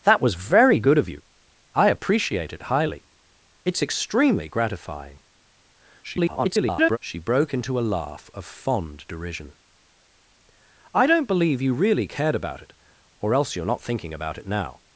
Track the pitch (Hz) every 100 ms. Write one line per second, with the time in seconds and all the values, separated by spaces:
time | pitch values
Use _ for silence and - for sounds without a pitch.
0 | - 220 131 87 95 190 262 165 135 156
1 | 90 71 _ _ _ _ _ 131 196 -
2 | - 214 - 92 80 82 - 131 156 76
3 | _ _ _ _ _ _ 180 - - -
4 | - 240 285 139 82 113 113 98 - 73
5 | 71 71 _ _ _ _ _ _ _ _
6 | - - 170 - 147 214 135 90 320 117
7 | - 85 82 127 151 131 120 127 117 92
8 | 73 76 - - 95 - - 120 80 73
9 | - 82 85 82 73 _ _ _ _ _
10 | _ _ _ _ _ _ _ _ - 190
11 | 277 330 262 185 170 127 135 123 208 175
12 | 95 - 151 120 80 67 - _ _ _
13 | _ _ 107 127 139 87 85 117 - 117
14 | 80 78 78 76 95 104 73 - _